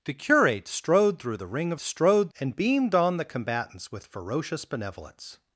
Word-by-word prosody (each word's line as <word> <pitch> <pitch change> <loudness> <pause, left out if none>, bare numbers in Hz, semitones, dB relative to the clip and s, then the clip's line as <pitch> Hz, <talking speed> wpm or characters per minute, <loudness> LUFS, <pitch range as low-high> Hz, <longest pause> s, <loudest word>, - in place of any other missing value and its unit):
The 150 - -6
curate 145 - +3
strode 195 +2 +2
through 120 -3 -6
the 95 +1 -13
ring 165 +5 -3
of 165 - -6
strode 195 +4 +2
and 135 -2 -5
beamed 245 +1 +1
on 175 0 +3
the 160 - -4
combatants 120 - -6
with - - -14
ferocious - - -6
benevolence. - - -11
165 Hz, 175 wpm, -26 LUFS, 120-195 Hz, -, curate